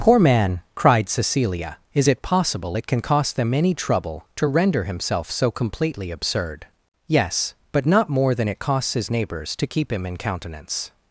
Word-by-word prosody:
"Poor 235 +2 +8
man!" 110 - +4
cried 110 -5 +5
Cecilia, 90 - -1 0.2
"is 140 -1 +4
it 135 - +3
possible 160 - 0
it 110 - -4
can 125 -3 0
cost 145 +1 +1
them 120 -2 0
any 175 +7 +3
trouble 80 - -3
to 150 - 0
render 170 +7 +2
himself 95 -3 -4
so - - +1
completely 110 - -4
absurd?" 80 - -3 0.4
"Yes; - - +1 0.2
but 145 -3 +1
not 210 +5 +5
more 135 -2 +2
than 115 -3 -1
it 100 - -3
costs 135 -3 0
his 120 -3 -3
neighbours 90 -10 -3
to - - -2
keep 155 -3 -3
him 100 -5 -3
in 90 -1 -7
countenance. 85 -7 -6
120 Hz, 180 wpm, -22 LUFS, 90-145 Hz, 0.4 s, Poor